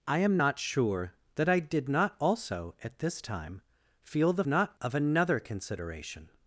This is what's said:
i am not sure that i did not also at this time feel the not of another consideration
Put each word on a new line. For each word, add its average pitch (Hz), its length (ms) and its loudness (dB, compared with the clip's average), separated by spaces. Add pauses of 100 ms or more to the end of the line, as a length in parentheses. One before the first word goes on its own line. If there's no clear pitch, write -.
i 143 120 0
am 196 200 4
not 143 200 4
sure 95 560 0 (220)
that 156 140 2
i 180 100 6
did 147 300 -2
not 165 300 2
also 98 540 -2 (100)
at - 160 -10
this 165 220 -4
time 90 400 -8 (400)
feel 160 300 2
the 185 160 0
not 170 340 0
of 127 140 -4
another 151 440 2
consideration 82 960 -10 (140)